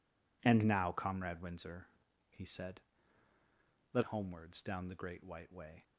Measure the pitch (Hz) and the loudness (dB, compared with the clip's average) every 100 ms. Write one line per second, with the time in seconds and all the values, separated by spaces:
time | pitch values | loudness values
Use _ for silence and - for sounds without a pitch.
0 | _ _ _ _ 123 113 107 101 90 - | _ _ _ _ 6 8 8 4 2 0
1 | 98 95 90 85 87 85 85 87 - _ | 0 0 -2 -4 -6 -8 -8 -10 -14 _
2 | _ _ _ - 92 - 92 95 _ _ | _ _ _ -12 -6 -4 -6 -10 _ _
3 | _ _ _ _ _ _ _ _ _ 123 | _ _ _ _ _ _ _ _ _ 0
4 | 113 110 95 85 82 85 - 92 90 92 | 2 -2 -4 -8 -10 -8 -4 -4 -4 -6
5 | 92 87 92 82 80 90 78 80 _ | -8 -8 -10 -12 -10 -12 -12 -14 _